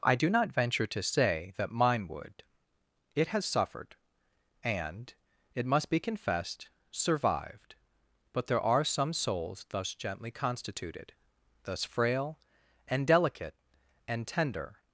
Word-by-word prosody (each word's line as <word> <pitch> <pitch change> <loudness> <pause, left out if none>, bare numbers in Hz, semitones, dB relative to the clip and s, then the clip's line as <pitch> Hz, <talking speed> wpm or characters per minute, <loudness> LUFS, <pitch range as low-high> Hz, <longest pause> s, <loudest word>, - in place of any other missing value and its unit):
I 125 - +7
do 155 +6 +3
not 230 0 +4
venture 120 -4 +2
to - - -4
say 85 +5 +2
that - - -1
mine 120 -3 +3
would; 80 - -13 0.7
it 155 +2 +3
has 215 -3 -1
suffered, - - -1 0.7
and, 100 +11 -3 0.4
it 120 - -2
must 145 +4 +3
be 165 -1 +3
confessed, 205 - -3 0.2
survived. - - 0 0.6
But - - -2
there - - +2
are 145 - +4
some 150 0 +1
souls 95 - -2
thus 95 -1 -3
gently 110 +3 -7
constituted, 125 0 -5 0.5
thus - - -2
frail, 130 +6 0 0.5
and 130 +2 0
delicate, 165 -3 +4 0.5
and 115 -1 -3
tender. 155 -4 -2
125 Hz, 130 wpm, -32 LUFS, 110-155 Hz, 0.7 s, I